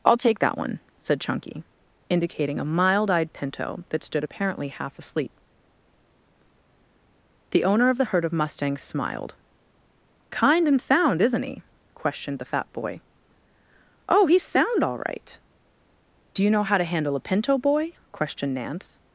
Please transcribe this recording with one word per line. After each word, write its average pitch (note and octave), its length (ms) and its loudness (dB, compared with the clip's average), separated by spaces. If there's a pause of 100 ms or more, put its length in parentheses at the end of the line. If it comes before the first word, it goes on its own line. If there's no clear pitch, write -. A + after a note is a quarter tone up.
"I'll A#3+ 140 6
take A3+ 220 2
that - 180 0
one," - 220 -4 (180)
said - 240 -2
Chunky, - 420 -6 (460)
indicating E3 500 0
a C#3+ 60 -4
mild F#3 460 2
eyed E3 220 0
pinto - 560 -6
that - 140 -4
stood D3 200 -4
apparently D3+ 480 -4
half C3+ 300 -10
asleep. - 340 -6 (2250)
The E3 140 2
owner A3 240 4
of B3 80 2
the B3 100 0
herd E3+ 180 0
of D#3+ 80 -2
mustangs D3 500 -2
smiled. A1+ 520 -6 (960)
"Kind D4+ 380 4
and C#4 120 4
sound, C4+ 400 2
isn't A3+ 220 2
he?" - 200 -10 (320)
questioned C#3+ 440 -6
the B2+ 60 -8
fat - 260 -4
boy. F2+ 300 -8 (1040)
"Oh, F#4+ 200 6
he's E4+ 200 4
sound E4 400 0
all B2 140 -2
right." - 420 -10 (920)
"Do F#3+ 100 0
you G#3 60 4
know G#3+ 140 2
how G3+ 140 2
to E3+ 140 0
handle D3 240 0
a C#3 40 -2
pinto, A3 380 0
boy?" D4 380 0 (160)
questioned C#3+ 420 -4
Nance. C3 460 -8 (160)